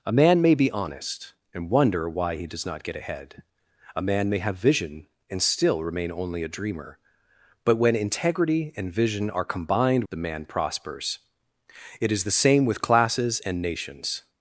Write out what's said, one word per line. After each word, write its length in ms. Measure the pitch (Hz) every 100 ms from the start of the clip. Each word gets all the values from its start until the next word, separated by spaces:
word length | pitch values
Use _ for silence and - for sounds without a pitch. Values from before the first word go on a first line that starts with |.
A 80 | -
man 300 | 117 160 175
may 140 | 165
be 160 | 143 135
honest 640 | 107 87 69 - - - _ _
and 160 | 90 85
wonder 400 | 123 135 87 82
why 260 | 82 87
he 120 | 82 82
does 180 | -
not 180 | 92 78
get 120 | -
ahead; 480 | 73 - 73 69 - _ _ _ _ -
a 60 | -
man 300 | 95 101 101
may 80 | 101
have 160 | 101
vision 500 | 92 127 151 82 76 - _ _
and 100 | 95
still 400 | - - 170 82
remain 280 | 82 85 87
only 300 | 85 90 85
a 60 | 80
dreamer; 500 | 85 104 82 76 - _ _ _ _ _ _
but 140 | - 113
when 180 | 117
integrity 800 | 113 104 - 170 170 160 160 151
and 160 | - 92
vision 380 | 90 117 104 104
are 160 | 92
combined 600 | 87 92 80 98 127 127 107
the 80 | 82
man 260 | 82 78
prospers. 760 | 76 - 78 - 78 67 - - _ _ _ _ _ - - -
It 100 | 110
is 120 | 107
the 140 | 98 -
same 280 | 139 139 131
with 160 | 107
classes 580 | - 117 113 - 120 113 98
and 160 | 90
nations. 600 | 87 78 - 71 - - _ _